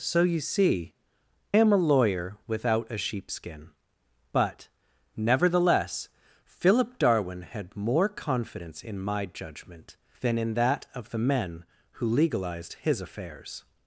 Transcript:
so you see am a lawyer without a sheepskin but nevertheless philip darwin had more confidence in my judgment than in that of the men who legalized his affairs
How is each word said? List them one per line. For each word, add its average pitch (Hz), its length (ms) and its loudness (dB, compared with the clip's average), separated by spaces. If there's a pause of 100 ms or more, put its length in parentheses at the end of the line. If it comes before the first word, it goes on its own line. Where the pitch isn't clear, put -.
so 170 200 2
you 170 160 0
see 123 560 0 (600)
am 220 160 6
a 190 100 4
lawyer 104 540 2 (100)
without 113 420 0
a 113 80 -6
sheepskin 85 760 -8 (600)
but 107 380 -2 (480)
nevertheless 135 920 2 (360)
philip - 540 2
darwin 98 440 2
had 95 320 -10
more 123 340 0
confidence 110 760 -6
in 101 160 -6
my 101 260 -2
judgment 82 720 -14 (240)
than 117 180 0
in 113 160 -2
that 123 400 0
of 117 160 -12
the 110 80 -4
men 110 460 -2 (300)
who 120 120 -4
legalized 110 760 -2
his 127 180 -2
affairs 85 640 -12 (220)